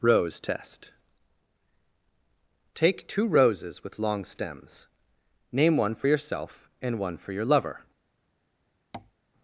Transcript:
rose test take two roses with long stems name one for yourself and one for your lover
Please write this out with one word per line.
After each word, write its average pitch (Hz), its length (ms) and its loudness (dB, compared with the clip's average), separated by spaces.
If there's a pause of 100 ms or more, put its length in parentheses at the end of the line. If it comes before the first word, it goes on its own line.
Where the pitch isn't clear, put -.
rose 101 360 2
test - 540 -8 (1800)
take - 360 0
two 220 180 0
roses 120 560 2
with - 160 -12
long 107 260 0
stems - 640 -10 (640)
name 151 240 4
one 110 200 2
for - 120 -2
yourself 139 640 -2 (120)
and 120 180 -4
one 90 180 -4
for - 140 -12
your 101 140 -4
lover 123 400 0 (1600)